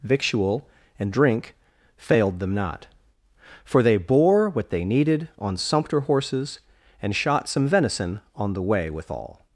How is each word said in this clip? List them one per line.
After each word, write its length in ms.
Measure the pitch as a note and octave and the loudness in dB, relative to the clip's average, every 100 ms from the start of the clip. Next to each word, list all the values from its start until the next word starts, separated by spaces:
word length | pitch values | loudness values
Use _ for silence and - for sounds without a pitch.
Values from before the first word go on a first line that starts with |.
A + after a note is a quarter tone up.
Victual 640 | G#2+ C#3 - A2+ F#2+ A#2 - _ _ _ | 0 0 0 0 0 -2 -6 _ _ _
and 120 | G2+ | -2
drink 440 | G#2+ C#3+ A2+ - _ _ _ _ _ | 2 2 2 -6 _ _ _ _ _
failed 420 | - A#2+ G2+ F2+ | 2 2 2 0
them 140 | F#2+ | -4
not, 340 | G2+ F#2 - - _ _ _ _ _ - - | -2 -4 -8 -16 _ _ _ _ _ -20 -20
for 200 | - C3+ | 0 4
they 140 | A#2 G#2 | 4 2
bore 520 | F2 C3 E3+ G#3 G#3+ | 2 4 6 4 2
what 200 | C3+ G#2 | -2 -4
they 140 | F2 | -4
needed 460 | F2+ B2+ D3+ D#3 D#3+ - | 0 2 2 0 -4 -8
on 200 | G#2 F#2 | -6 -4
sumpter 440 | - D3+ D#3 D3 | 0 -2 0 -4
horses, 580 | C#3 C3+ - C3 C#3+ - _ _ _ _ | 0 -2 0 -6 -6 -12 _ _ _ _
and 140 | G2+ | -4
shot 340 | G2+ D3+ D3 - | -2 0 -2 -2
some 180 | - C#3 | -2 2
venison 540 | G3 A#2+ - F2 G#2 _ | 2 2 -2 -6 -6 _
on 180 | - G2+ | -6 -4
the 80 | F#2+ | -2
way 280 | F#2 G#2 D#2+ | -2 -2 -2
withal. 560 | D#2 - A#1+ A1 - _ | -8 -10 -10 -12 -18 _